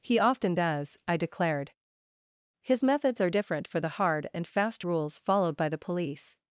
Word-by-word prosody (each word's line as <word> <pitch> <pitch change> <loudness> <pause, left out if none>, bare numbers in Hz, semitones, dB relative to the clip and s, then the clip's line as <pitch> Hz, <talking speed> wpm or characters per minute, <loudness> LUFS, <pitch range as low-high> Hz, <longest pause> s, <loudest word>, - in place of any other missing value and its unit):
"He 235 -2 +3
often 225 -7 +3
does," 155 -5 -1
I 175 - +2
declared. 165 -4 -1 0.9
"His 255 -1 +2
methods 270 -3 +3
are 185 -2 +3
different 175 -5 -1
for 165 - -2
the 160 -2 -4
hard 160 -7 +1
and 170 -2 -5
fast 205 +1 0
rules 160 -4 -2
followed 190 -6 +2
by 160 -2 +1
the 160 - -4
police. 170 -5 -5
175 Hz, 175 wpm, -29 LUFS, 160-205 Hz, 0.9 s, He